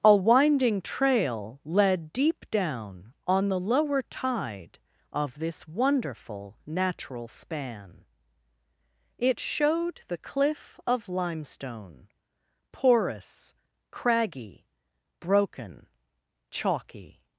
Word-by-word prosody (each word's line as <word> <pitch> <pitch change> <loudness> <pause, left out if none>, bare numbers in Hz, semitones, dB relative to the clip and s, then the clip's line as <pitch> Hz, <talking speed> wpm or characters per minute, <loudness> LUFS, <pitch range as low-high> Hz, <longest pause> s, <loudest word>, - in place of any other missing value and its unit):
A 210 -1 +11
winding 240 +1 +5
trail 140 - 0
led 185 -1 +2
deep 300 - 0
down 115 - -3
on 190 +2 +3
the 190 -1 +1
lower 275 +8 +2
tide 155 - -5 0.3
of 145 -2 -2
this 165 +1 -5
wonderful 145 - -2
natural 155 -8 -3
span. 115 - -9 1.1
It 255 +1 +2
showed 330 +3 +1
the 175 - -3
cliff 280 - -2
of 240 -6 0
limestone, 135 - -6 0.6
porous, 250 -3 +1 0.4
craggy, 220 - -1 0.6
broken, 180 - 0 0.6
chalky. - - -3
185 Hz, 85 wpm, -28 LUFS, -, 1.1 s, A